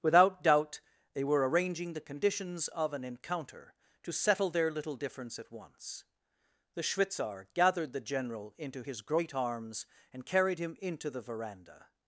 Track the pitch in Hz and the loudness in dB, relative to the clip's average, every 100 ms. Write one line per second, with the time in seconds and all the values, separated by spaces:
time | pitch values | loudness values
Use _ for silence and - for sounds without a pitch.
0 | 160 170 190 190 156 151 151 - _ _ | 8 8 8 6 6 6 4 -10 _ _
1 | _ - 139 147 131 165 185 170 175 156 | _ -4 2 4 4 2 0 -4 -6 -8
2 | - 147 202 - 185 175 - - 156 139 | -8 0 0 0 -6 -6 -6 -2 -2 -2
3 | 127 123 - 175 147 87 - _ _ _ | -6 -10 -6 -6 -6 -14 -18 _ _ _
4 | - 180 - 196 190 165 160 151 151 127 | -8 0 2 4 2 2 2 0 -6 -4
5 | 135 - 123 - 113 113 92 _ - - | -6 -6 -10 -10 -12 -14 -16 _ -14 -14
6 | _ _ _ _ _ _ _ - 160 - | _ _ _ _ _ _ _ -6 -4 0
7 | 190 - 107 98 101 - 180 175 151 131 | 0 0 -4 -6 -6 4 4 4 -4 -4
8 | 113 135 127 113 104 - 143 131 123 113 | -4 -4 -2 -6 -8 -10 -10 -8 -8 -10
9 | - 156 170 135 123 117 113 110 - _ | -2 -2 0 -2 -2 -2 -8 -10 -14 _
10 | _ 131 - 190 190 170 170 - 190 160 | _ -14 -2 2 2 0 -6 -6 -8 -6
11 | 151 127 113 113 110 95 80 80 - _ | -6 -8 -8 -6 -8 -10 -18 -20 -20 _